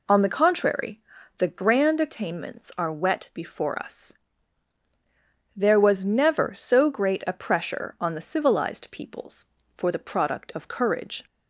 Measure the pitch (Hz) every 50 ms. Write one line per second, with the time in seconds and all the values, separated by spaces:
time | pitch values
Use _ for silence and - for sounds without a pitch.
0 | _ - 202 202 196 196 - - 302 349 359 - - - - - - - 214 _
1 | _ _ - - - _ _ - 185 160 - - 185 208 233 262 294 311 320 311
2 | 311 294 - - 214 165 170 170 - - - - - - - - 170 160 160 151
3 | 170 185 190 - - - _ - 170 - - - 151 143 - - - - - -
4 | - - - _ _ _ _ _ _ _ _ _ _ _ _ _ _ _ _ _
5 | _ _ _ _ _ _ _ _ _ _ _ 202 196 208 214 208 202 208 202 185
6 | 190 196 208 247 285 320 302 - - - 190 - - - 247 247 294 302 285 -
7 | 196 190 190 - - - 190 _ - - 185 170 170 - - - - - - _
8 | - 165 165 156 - - - 320 294 277 214 156 - - - - - - - -
9 | - - - - - - - - - _ _ _ _ _ _ - - 180 175 202
10 | _ - - 196 156 147 135 - - - - 165 - _ - - 247 220 165 -
11 | - - - - - _ _ _ _